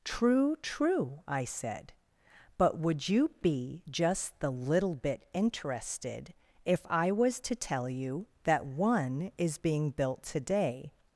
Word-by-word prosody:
"True, 260 +5 +4
true," 295 - 0
I 135 -3 -1
said. 115 - -7 0.6
"But - - +5
would 160 -3 0
you 265 +11 +4
be 150 -1 -1
just 170 +6 0
the 150 - -1
little 160 +9 +1
bit 140 +1 -4
interested 215 +6 -3 0.3
if 180 -1 +3
I 170 +2 +3
was 240 +4 +3
to 250 - -2
tell 135 - -3
you 130 - -5 0.2
that 155 -3 +3
one 165 - +1
is 170 -3 0
being 150 -3 0
built 130 0 -2
today?" 155 -3 -1
165 Hz, 135 wpm, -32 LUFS, 140-200 Hz, 0.6 s, But